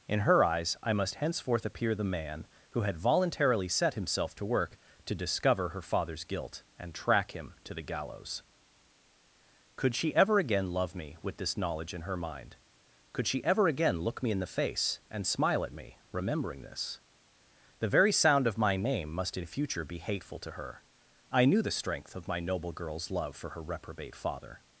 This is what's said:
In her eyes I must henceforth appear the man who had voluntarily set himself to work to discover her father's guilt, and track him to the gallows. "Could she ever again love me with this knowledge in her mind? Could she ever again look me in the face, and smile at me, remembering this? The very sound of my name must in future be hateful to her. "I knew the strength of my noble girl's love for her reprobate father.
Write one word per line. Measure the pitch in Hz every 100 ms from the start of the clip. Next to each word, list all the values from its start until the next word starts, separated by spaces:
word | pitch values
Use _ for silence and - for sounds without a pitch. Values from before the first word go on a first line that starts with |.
| -
In | 107
her | 110 175
eyes | 90 82 85 -
I | 117
must | 104 95
henceforth | - 160 170 - 117
appear | 107 - 117
the | 104
man | 101 90 76 78 - - _
who | 120
had | 101 82
voluntarily | 107 160 180 - 139 113 92
set | - 170
himself | 117 90 - 85
to | -
work | 104 117 85 - - -
to | -
discover | 87 90 - 135 104 87
her | 95
father's | - 98 82 80
guilt, | - 92 62 - _ -
and | 87
track | 80 - 107 95
him | 87 73 -
to | -
the | 85
gallows. | 78 80 71 52 50 - _ _ _ _ _ _ _ _ _ _ _ _ _
"Could | - 131
she | 120 165
ever | 151 190 208
again | 143 98 95
love | 90 90
me | 92 76 82
with | 98 90
this | 92 -
knowledge | 90 80 80
in | 87
her | 85 92
mind? | 82 71 57 - _ _ _ _ _
Could | - 117
she | 131
ever | 151 190 190
again | 139 160 87
look | 92 -
me | 120
in | 98
the | 92
face, | - 143 - - - _
and | 107
smile | 98 - 156 139
at | 82
me, | 73 58 - _
remembering | 92 95 156 98 69
this? | 52 50 - - _ _ _ _ _ _ - _
The | 107
very | 135 208
sound | 190 160 143 120
of | 104
my | 107 95
name | 110 113 78
must | 82 92 92
in |
future | 85 - 147 87
be | 76 85
hateful | - 101 - -
to | 82
her. | 78 67 60 _ _ _ _ _
"I | 131
knew | 127 208
the | 127
strength | - - 76 -
of | 92 87
my | 87
noble | 85 92 85
girl's | 80 82 78 -
love | 92 76
for | - 80
her | 82
reprobate | 80 82 - 78 71
father. | - 87 69 53 58 _ _